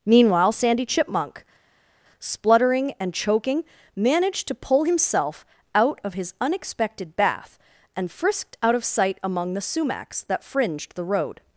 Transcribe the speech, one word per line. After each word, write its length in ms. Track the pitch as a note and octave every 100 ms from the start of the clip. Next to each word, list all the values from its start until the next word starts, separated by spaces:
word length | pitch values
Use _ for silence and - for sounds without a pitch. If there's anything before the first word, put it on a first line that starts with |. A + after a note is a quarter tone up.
Meanwhile 480 | - A#3+ A#3 F3 F#3+
Sandy 320 | A3+ A#3+ A#3
Chipmunk, 580 | B3+ - - F#3 D3 - _ _ _ _ _ _ _ _
spluttering 760 | - - G#3+ A3+ B3+ B3+ C4+ -
and 140 | F#3
choking, 500 | - - A3 C4 D4 D#4+ _ _ -
managed 520 | A3+ D#4+ F#4+ - -
to 60 |
pull 300 | B3 - C4+
himself 640 | D#4+ F4 - F#3 D3 - _ _ _ G#3
out 240 | B3+ -
of 120 | G3+
his 200 | F3+ F3+ _
unexpected 760 | C4 F#4 - - G#3+ - E3+ -
bath 420 | G3 A2 - - _ _ _
and 160 | - F3+
frisked 460 | - F4+ - - -
out 120 | A3+
of 100 | A#3+
sight 340 | - - G3 F#3+
among 320 | F#3+ F3+ F3+
the 60 | F#3
sumacs 640 | - E4 D4 A2 - -
that 220 | - F#3+
fringed 500 | - C#4 A3 D3+ -
the 100 | -
road. 360 | F3 G3 C#3 - _